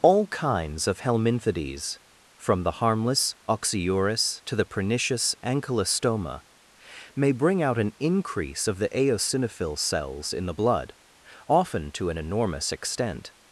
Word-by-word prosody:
All 205 +4 +8
kinds 80 - -2
of 100 -1 0
Helminthides, 110 - -1 0.4
from 90 - +1
the 85 - +1
harmless 115 +3 +3 0.2
Oxyuris 100 0 +1
to - - -4
the - - +3
pernicious 115 +4 +1
Ankylostoma, 120 - 0 0.7
may 140 0 +3
bring 165 +8 +2
out 130 -5 +1
an 105 -2 +1
increase 155 - -1
of 105 -4 -1
the 105 - 0
eosinophil 130 - 0
cells 70 +3 -1
in 90 - -5
the 85 - -5
blood, - - 0 0.5
often 75 0 +2
to 90 -2 -3
an 80 - -4
enormous 85 -1 -2
extent. - - -4
110 Hz, 130 wpm, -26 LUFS, 85-130 Hz, 0.7 s, All